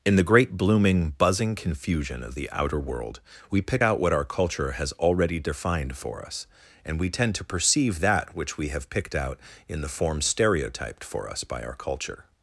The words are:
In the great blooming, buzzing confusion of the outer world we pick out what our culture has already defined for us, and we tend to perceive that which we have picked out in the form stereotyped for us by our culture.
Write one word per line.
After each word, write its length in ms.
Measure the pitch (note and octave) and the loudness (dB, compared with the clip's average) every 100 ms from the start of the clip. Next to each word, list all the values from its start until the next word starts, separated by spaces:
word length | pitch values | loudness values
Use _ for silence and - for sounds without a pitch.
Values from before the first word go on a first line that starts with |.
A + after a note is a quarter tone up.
In 120 | G2+ | 6
the 80 | F#2+ | 4
great 340 | F2 A#2 B2+ F#2 | 8 6 6 2
blooming, 560 | G2 G#2+ G2+ F#2 D#2+ C#2+ | 4 6 6 4 2 2
buzzing 340 | F2+ F#2+ A2 | 2 4 -2
confusion 680 | G#2 F2 D#2 - D#2+ C#2 A#1+ | -2 -4 -4 -2 -2 -2 -8
of 100 | A#1 | -8
the 160 | B1+ C#2 | -8 -8
outer 280 | - C#2+ D2+ | -4 -2 -2
world 400 | C2 A#1+ A1+ - _ - - | -4 -6 -8 -12 _ -20 -2
we 100 | G2 | -2
pick 240 | - B2+ | 0 2
out 200 | A#2 G#2+ | 2 4
what 120 | F2 | 2
our 120 | D#2 | 2
culture 480 | D2 - F2 - C#2 | 0 0 0 0 -4
has 200 | C2 C#2+ | -4 -6
already 440 | - E2+ F2+ E2+ E2 | 2 2 4 2 0
defined 580 | D2+ D#2 F2+ E2+ C2+ C2 | -4 -4 -2 -2 -4 -8
for 300 | A#1 G#1+ - | -10 -10 -10
us, 220 | - - _ - _ | -12 -14 _ -20 _
and 160 | - D#2+ | -6 -2
we 100 | F#2 | -2
tend 260 | - A#2+ - | 0 -2 -2
to 80 | |
perceive 560 | - F2+ - D3+ B2+ E2 | -4 -2 2 2 2 2
that 340 | F#2+ G2 - | 2 2 0
which 240 | E2+ D2 - | -8 -8 -4
we 120 | D2 | -4
have 200 | D2 - | -4 -4
picked 240 | G2+ - | -6 -4
out 240 | D#2 C2+ C2 - - - | -4 -4 -8 -16 -20 -10
in 140 | D#2+ | -6
the 60 | D2 | -6
form 320 | - E2 D#2 | -2 0 0
stereotyped 840 | - - A2 F2 A#1 - A#1 - | -2 2 2 2 -2 -6 -10 -10
for 260 | - - G1+ | -8 -8 -6
us 140 | G1+ | -10
by 180 | - B1 | -8 -8
our 140 | A#1 B1 | -8 -8
culture. 480 | - C2+ - - - _ | -6 -6 -8 -12 -18 _